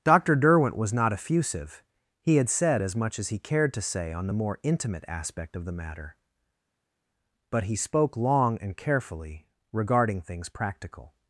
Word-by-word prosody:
Doctor 160 0 +7
Derwent 150 -2 +6
was 110 -1 -2
not 115 -2 +2
effusive; 130 - -3 0.4
he 160 -2 +5
had 130 -5 +3
said 155 - +3
as 95 +2 -4
much 110 -1 -3
as 100 - -3
he 105 - -5
cared 150 +3 0
to 110 - -5
say 85 -3 -4
on 90 +3 -6
the 100 - -3
more 105 -2 -3
intimate 130 - -2
aspect 85 +1 -8
of 90 -2 -8
the 90 - -7
matter. 80 -2 -11 1.3
But - - -1
he 110 +3 -3
spoke 150 +5 +1
long 125 -1 +3
and 100 -3 -9
carefully 80 - -4 0.3
regarding 110 -3 +2
things 85 +1 -10
practical. 85 -3 -9
110 Hz, 170 wpm, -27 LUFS, 85-135 Hz, 1.3 s, Doctor